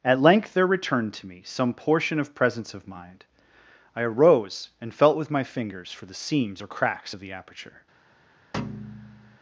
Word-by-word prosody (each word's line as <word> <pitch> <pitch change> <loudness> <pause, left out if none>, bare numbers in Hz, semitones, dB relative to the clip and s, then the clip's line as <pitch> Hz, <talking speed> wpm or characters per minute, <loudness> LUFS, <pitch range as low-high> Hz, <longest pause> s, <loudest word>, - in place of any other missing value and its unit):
At 130 +1 +3
length 185 +7 +6
there 185 0 +5
returned 135 - -1
to 100 - -13
me 90 -1 -19
some 125 +2 -2
portion 155 +2 0
of 145 0 -6
presence 120 -4 -1
of 100 -2 -17
mind. 90 -1 -19 0.7
I 115 - -5
arose, 115 -2 +3
and 115 -1 -12
felt 150 +1 +5
with 155 - -6
my 140 -2 -1
fingers 105 -9 -9
for - - -14
the 95 - -20
seams 115 - -4
or - - -14
cracks - - -4
of 105 - -14
the 95 0 -15
aperture. 95 -1 -16
120 Hz, 170 wpm, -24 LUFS, 100-150 Hz, 0.7 s, length